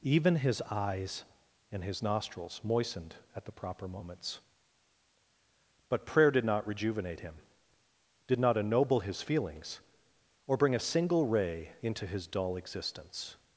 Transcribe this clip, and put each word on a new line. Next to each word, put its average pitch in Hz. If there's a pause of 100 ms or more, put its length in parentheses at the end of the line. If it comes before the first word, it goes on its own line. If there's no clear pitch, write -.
Even 160
his 127 (100)
eyes 101 (460)
and 95
his 92
nostrils 104
moistened 107 (200)
at -
the -
proper 92
moments. 90 (1500)
But -
prayer 156
did 127
not 107
rejuvenate 104
him, 80 (920)
did 127
not 120
ennoble 120
his 95
feelings, 90 (680)
or 135
bring 135
a 113
single 170
ray 87 (100)
into 110
his 92
dull 92
existence. - (180)